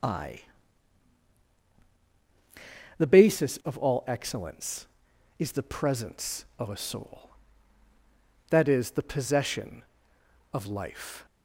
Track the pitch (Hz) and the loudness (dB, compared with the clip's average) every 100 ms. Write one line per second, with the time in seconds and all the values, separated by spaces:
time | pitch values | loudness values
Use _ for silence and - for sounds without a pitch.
0 | 127 87 71 - - - _ _ _ _ | -4 -4 -8 -14 -20 -20 _ _ _ _
1 | _ _ _ _ _ _ _ _ - _ | _ _ _ _ _ _ _ _ -20 _
2 | _ _ _ _ _ - - - - - | _ _ _ _ _ -20 -20 -20 -20 -2
3 | 156 190 214 - 139 - 160 123 135 123 | 8 10 10 6 -4 -4 -10 -2 0 0
4 | - 117 - 117 82 - - - - _ | -2 -6 -6 -8 -8 -10 -10 -12 -14 _
5 | _ _ _ _ 151 - - - 147 127 | _ _ _ _ -4 -4 -6 -2 -2 -2
6 | 104 - - - - - 110 101 - 101 | -6 -10 -10 -10 -14 -10 -8 -8 -8 -10
7 | - - - - _ _ _ _ _ _ | -12 -18 -20 -20 _ _ _ _ _ _
8 | _ _ _ _ _ 160 143 135 117 - | _ _ _ _ _ 4 4 2 2 -6
9 | - 143 120 143 135 - 101 117 - _ | -4 -6 0 0 0 -6 -10 -16 -20 _
10 | _ _ _ _ _ 135 101 101 82 - | _ _ _ _ _ -8 -6 -8 -10 -12
11 | - - - _ | -16 -16 -20 _